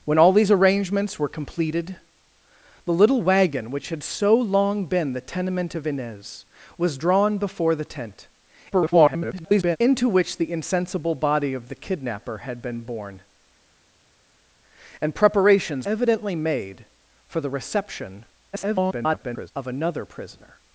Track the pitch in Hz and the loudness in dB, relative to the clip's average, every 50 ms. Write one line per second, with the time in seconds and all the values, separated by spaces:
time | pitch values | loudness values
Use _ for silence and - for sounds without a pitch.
0 | _ 151 151 160 160 185 185 208 220 180 208 185 190 190 196 202 202 170 196 202 | _ 2 4 6 6 8 8 6 6 6 6 6 6 4 4 2 -2 0 0 -2
1 | 202 202 - - 147 143 - 165 147 - - 170 165 156 151 170 170 170 185 - | -2 -2 -2 -4 -4 -4 -2 -6 -8 -6 -4 -4 -2 -2 -2 -4 -4 -4 -12 -14
2 | _ _ _ _ _ _ _ _ _ _ _ _ _ - _ _ _ 175 170 170 | _ _ _ _ _ _ _ _ _ _ _ _ _ -20 _ _ _ -2 4 6
3 | 202 220 269 247 170 175 190 196 190 165 139 127 110 113 131 147 - - 170 151 | 6 6 6 2 2 2 4 4 2 2 0 -4 -6 -4 -6 -8 -6 -6 -8 -8
4 | - - - - 208 202 220 247 247 196 190 196 202 202 208 208 190 139 180 180 | -8 -10 -6 -2 2 4 4 4 4 2 2 2 2 2 0 -2 -2 -2 0 0
5 | 160 139 127 - - - - 185 185 185 185 180 180 165 - 170 139 151 143 135 | 0 -2 -4 -6 -8 -6 -6 -4 -4 -2 -2 -2 -4 -4 -6 -4 -4 -4 -4 -4
6 | 123 117 107 101 98 - - - - _ _ - - - - - 170 175 139 131 | -6 -8 -10 -12 -16 -18 -18 -18 -20 _ _ -20 -20 -20 -6 -2 -2 -2 -2 0
7 | 147 175 185 196 202 208 208 196 202 190 - - 165 160 160 147 151 - - 147 | 0 2 2 4 2 2 0 -2 -4 -6 -4 -2 0 0 0 0 -4 -8 -8 -10
8 | 120 107 101 - - _ _ _ _ _ _ _ - - - 185 175 - - 170 | -10 -12 -14 -20 -20 _ _ _ _ _ _ _ -14 -2 0 0 2 4 6 6
9 | 156 147 131 165 170 180 - 185 160 - 208 202 175 175 165 - 233 262 277 - | 6 6 4 0 -4 -4 -6 -8 0 2 2 2 4 0 0 2 2 2 2 2
10 | 240 247 185 190 220 - - - 170 156 175 165 147 - 190 180 180 - - 180 | 2 2 4 2 2 2 -2 -4 -2 -2 -2 -4 -2 -2 -2 -2 -2 -2 -4 -4
11 | 143 165 165 135 156 147 147 151 147 139 131 127 120 123 135 _ - - 190 151 | -2 -2 -2 0 2 2 2 2 0 0 -4 -4 -8 -10 -14 _ -6 -6 -6 -4
12 | 135 123 107 101 _ - 113 101 - 135 123 120 113 123 120 117 113 120 120 110 | -4 -6 -6 -6 _ -10 -10 -8 -8 -10 -10 -8 -6 -8 -8 -6 -8 -8 -8 -8
13 | 104 101 98 90 - _ _ _ _ _ _ _ _ _ _ _ _ _ _ _ | -8 -10 -12 -14 -20 _ _ _ _ _ _ _ _ _ _ _ _ _ _ _
14 | _ _ _ _ _ _ _ _ _ _ _ _ _ _ _ - - - - - | _ _ _ _ _ _ _ _ _ _ _ _ _ _ _ -20 -20 -20 -8 -4
15 | 151 156 147 - 208 208 208 208 190 208 202 196 - - 151 131 123 196 214 208 | -4 -4 0 2 2 2 4 4 4 4 4 4 2 -4 -6 -6 -4 -6 -4 0
16 | 247 233 226 - 202 208 180 160 156 160 151 123 101 98 95 - - _ _ _ | 0 0 0 0 -2 -6 -4 -2 -2 -2 -2 -2 -4 -8 -12 -16 -20 _ _ _
17 | _ _ _ _ _ _ - 165 139 139 131 135 - - - 208 196 - - - | _ _ _ _ _ _ -8 -6 -4 -4 -6 -6 -8 -4 -4 -4 -4 -4 -12 -12
18 | 131 95 95 101 113 _ _ _ _ _ - - - 202 220 190 185 185 - 120 | -12 -12 -12 -16 -18 _ _ _ _ _ -12 -6 -4 -4 -2 0 -2 -2 -2 -2
19 | 117 156 156 - - 131 120 - 92 90 _ 139 123 131 123 139 156 170 151 139 | -2 -2 -2 -2 -4 -8 -8 -8 -10 -8 _ -8 -6 -6 -4 -2 -4 -2 -4 -4
20 | 107 - - - 101 90 - _ - - - _ _ _ | -10 -10 -12 -14 -12 -14 -14 _ -20 -20 -20 _ _ _